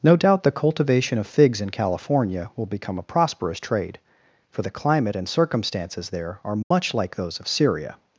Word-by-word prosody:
No 165 +3 +9
doubt 195 +2 +5
the 140 - +4
cultivation 135 -4 +2
of 105 - -4
figs 130 -8 +5
in 100 - -4
California 95 0 -1
will 115 - -4
become 100 -1 -7
a 95 - -7
prosperous 165 - -1
trade, - - -3 0.5
for - - -5
the - - -6
climate 145 -9 +1
and 95 0 -5
circumstances 100 - -1
there 85 +2 -8
are 105 0 -5
much 180 +10 0
like 110 - -3
those 90 -5 -5
of - - -20
Syria." - - +1
110 Hz, 185 wpm, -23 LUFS, 95-150 Hz, 0.5 s, No